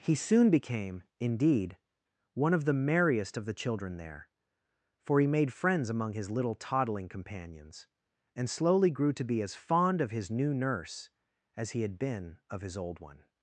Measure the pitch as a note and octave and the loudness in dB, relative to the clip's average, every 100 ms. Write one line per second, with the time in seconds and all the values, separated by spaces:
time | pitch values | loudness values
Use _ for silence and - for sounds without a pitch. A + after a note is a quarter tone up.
0 | - D3+ - A3+ A#3 E3 - A#2 G2 F#2 | 0 0 4 6 6 6 2 -6 -6 -10
1 | _ _ A#2+ A2+ D3+ B2+ F#2 - _ _ | _ _ -2 2 4 4 0 -8 _ _
2 | _ _ _ - D3+ F3 D3 C#3 C#3 E3+ | _ _ _ -2 2 2 2 2 2 4
3 | F3 A#2 G2 - G#2 G#2 B2+ A2 F#2+ F2 | 4 2 -2 -6 -6 -4 -4 -4 -6 -8
4 | E2 D#2 - _ _ _ _ _ _ _ | -12 -14 -18 _ _ _ _ _ _ _
5 | - C#3+ C#3+ D3+ C#3+ - F#3 F#3 A2 A2+ | 2 4 4 4 0 0 0 0 0 -2
6 | A2 G#2 G2 A2+ B2 A2 - C3 A#2+ G#2 | -2 -4 -4 -2 -2 -4 -2 -2 0 -4
7 | F#2 G2 F2+ G2+ E2+ D#2+ D2+ - - _ | -8 -10 -10 -12 -12 -16 -18 -20 -20 _
8 | _ _ _ - B2 - E3 F#3+ F#3 C#3 | _ _ _ -6 -6 0 4 6 4 2
9 | D3 C#3 A#2+ A2+ G2+ - - E3 F3+ F#3 | 0 0 -2 -2 -2 -8 0 2 2 2
10 | B2 A2+ F#2+ A2+ D3 C3+ C3 A2 D#2+ - | -2 -2 -4 -2 0 0 -2 -4 -6 -14
11 | - _ _ _ _ - A2+ A#2 G#2+ F#2 | -16 _ _ _ _ -10 -6 -2 -4 -4
12 | C3+ A2 E2+ E2+ _ G2 F#2+ F#2+ F2 E2 | -4 -4 -10 -14 _ -10 -8 -6 -8 -8
13 | D2+ D2 _ _ | -14 -20 _ _